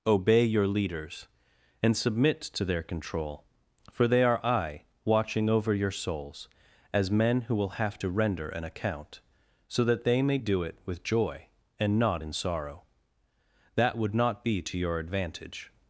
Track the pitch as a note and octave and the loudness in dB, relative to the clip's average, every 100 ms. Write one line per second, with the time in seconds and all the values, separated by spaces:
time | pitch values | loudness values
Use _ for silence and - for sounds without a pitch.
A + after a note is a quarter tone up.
0 | - G2+ F#2 A2+ A#2+ A2 G2 G2+ G2 D#2+ | 4 4 6 6 6 2 2 0 -2 -4
1 | D#2 - - _ _ _ _ _ A#2 A2 | -10 -16 -20 _ _ _ _ _ 0 2
2 | A#2+ A2 D3 D#3 - - F#2 E2+ D#2+ E2 | 0 2 2 0 -8 -4 -2 -2 -4 -8
3 | - E2 D2+ D2 _ _ _ _ - - | -4 -6 -6 -10 _ _ _ _ -20 0
4 | A#2+ B2 B2 A#2+ A#2 A#2+ D#2+ D2 _ _ | 2 4 4 2 0 0 -2 -8 _ _
5 | - A2 G#2+ A2 G#2+ A2 G#2+ G2+ G2 - | 2 2 2 0 2 2 2 0 0 -2
6 | - D#2 C#2+ - - _ _ _ _ G2+ | -6 -6 -8 -14 -20 _ _ _ _ -2
7 | F#2+ G#2 A2+ B2 A#2 A2 G2 - G#2+ - | 2 2 4 2 0 -2 -2 -2 -4 -2
8 | F#2+ F#2+ A2 F2+ D#2 E2+ E2 - G#2+ D2 | -4 0 0 -2 -6 -8 -10 -6 -6 -6
9 | D2+ - _ _ _ _ _ - A#2 A#2 | -12 -20 _ _ _ _ _ 0 2 2
10 | A#2+ B2 C#3 C#3 G#2+ F#2+ E2 - - E2+ | 2 2 2 0 0 0 -2 -6 -10 -8
11 | - A2+ G2 C#2 - _ _ _ G#2 G#2+ | -2 0 0 -4 -16 _ _ _ 0 2
12 | A#2 E2+ D#2 D2+ F#2 E2 D2 C#2+ _ _ | 2 0 -6 -6 -4 -4 -6 -12 _ _
13 | _ _ _ _ _ _ _ - A#2+ A2+ | _ _ _ _ _ _ _ 0 0 0
14 | G#2+ A2 A#2+ G#2+ A#2 G2+ D#2+ F2+ F2 E2 | -2 2 0 0 -2 -2 -2 -2 -2 -2
15 | E2 G2 F2 - - - - _ | -2 -4 -4 -8 -14 -16 -18 _